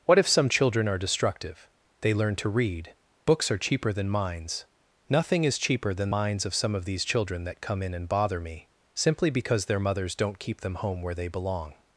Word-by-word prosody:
"What 175 +3 +9
if 190 - +5
some 150 -6 +6
children 115 -4 +4
are 100 -2 0
destructive? 95 -1 -2 0.3
They 110 0 +3
learn 105 -1 +1
to 105 - -1
read. 100 -7 -2 0.3
Books 155 -5 +4
are 105 - 0
cheaper 115 +1 0
than 100 -1 -3
minds." 90 -5 -3 0.4
"Nothing 165 +4 +3
is 140 -4 +2
cheaper 120 -7 +1
than 100 +2 -3
minds 105 -1 0
of 100 -4 -6
some 105 -1 +1
of 95 - -4
these 95 -2 -2
children 90 -7 -1
that 90 - -9
come 100 -3 -3
in 95 -1 -5
and 85 0 -7
bother 100 -2 0
me 80 0 -12 0.3
simply 160 +2 +3
because 120 -6 0
their 100 0 0
mothers 100 -3 -1
don't 105 -2 -2
keep 115 - -6
them 95 -1 -5
home 95 -2 -4
where 90 -1 -5
they 90 0 -5
belong. 90 -4 -5
100 Hz, 210 wpm, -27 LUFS, 90-115 Hz, 0.4 s, What